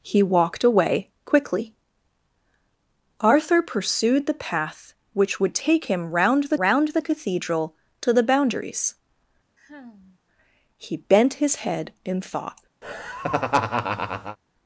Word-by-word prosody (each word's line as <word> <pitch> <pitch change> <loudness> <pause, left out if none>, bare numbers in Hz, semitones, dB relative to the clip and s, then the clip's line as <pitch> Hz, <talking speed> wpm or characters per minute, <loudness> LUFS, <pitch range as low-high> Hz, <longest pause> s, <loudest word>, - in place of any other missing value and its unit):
He 205 -1 +2
walked 175 -1 +1
away 205 -4 +3 0.2
quickly. 225 - 0 1.5
Arthur 310 +10 +4
pursued 245 - +1
the 305 - -1
path 165 - -6 0.2
which 200 -1 0
would 190 -1 0
take 320 +2 +1
him 175 -4 -3
round 200 +12 +3
the 305 +1 0
round 300 +3 +3
the 325 +1 -1
cathedral 180 - -4 0.3
to 250 -5 +2
the 245 0 +4
Boundaries. 265 -1 0 1.8
He - - -9
bent 230 +7 +4
his 290 +1 +4
head - - -6
in 185 0 -4
thought. - - -9
230 Hz, 105 wpm, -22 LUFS, 185-290 Hz, 1.8 s, Arthur